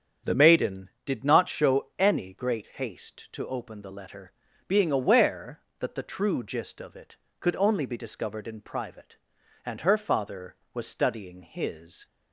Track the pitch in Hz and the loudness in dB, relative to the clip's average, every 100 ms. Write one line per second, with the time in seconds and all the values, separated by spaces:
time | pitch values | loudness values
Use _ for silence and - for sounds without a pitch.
0 | _ _ - 113 156 165 113 95 92 _ | _ _ -2 6 8 8 4 -2 -14 _
1 | - 123 135 160 180 - 143 135 - - | -6 -2 6 6 4 2 2 2 -2 0
2 | 196 160 92 92 123 113 - - 123 87 | 2 2 -4 -6 -2 -2 -6 -8 -6 -6
3 | - - - - 110 127 113 107 98 98 | -10 -12 -16 -8 -6 -6 -6 -12 -10 -12
4 | 95 101 95 _ _ _ _ 202 175 139 | -12 -14 -16 _ _ _ _ 2 4 2
5 | 131 247 147 90 104 151 _ _ 127 - | 6 6 6 0 -12 -16 _ _ -6 -6
6 | - - 208 147 107 120 104 - 95 95 | -8 -2 0 0 -2 -6 -6 -8 -12 -14
7 | - - _ _ 175 170 202 202 123 120 | -20 -20 _ _ -2 2 0 2 -2 -4
8 | 117 - 110 107 110 110 - 131 104 - | -4 -4 -4 -4 -8 -12 -8 -8 -8 -12
9 | - - _ _ _ _ - 110 170 208 | -20 -20 _ _ _ _ -8 -2 2 2
10 | - 123 104 95 90 _ _ 123 113 - | 2 0 0 -8 -12 _ _ -4 -2 0
11 | 135 113 92 90 90 180 135 80 82 - | 0 -2 -12 -14 -14 -6 -6 -6 -10 -10
12 | - _ _ | -10 _ _